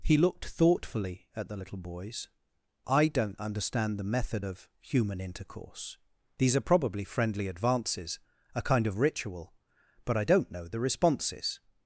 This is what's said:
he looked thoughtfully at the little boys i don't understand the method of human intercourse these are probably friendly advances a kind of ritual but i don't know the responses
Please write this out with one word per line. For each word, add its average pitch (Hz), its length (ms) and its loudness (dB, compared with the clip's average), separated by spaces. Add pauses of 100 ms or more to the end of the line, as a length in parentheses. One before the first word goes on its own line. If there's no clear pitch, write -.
he 151 140 6
looked 170 280 2
thoughtfully 110 880 0
at 107 120 -6
the 107 100 -8
little 98 220 -8
boys 90 520 -10 (580)
i 147 200 4
don't 110 320 -2
understand 107 580 -2
the 101 60 -4
method 107 420 -2
of 95 260 -8 (100)
human 104 420 0
intercourse - 760 -12 (380)
these 127 180 4
are 135 60 4
probably 117 420 2
friendly 104 440 -2
advances 98 720 -2 (360)
a 123 80 -2
kind 117 240 2
of 101 120 -2
ritual 107 540 -2 (520)
but 113 120 0
i 104 80 0
don't 170 260 4
know 85 180 -8
the 113 100 -6
responses - 840 0 (240)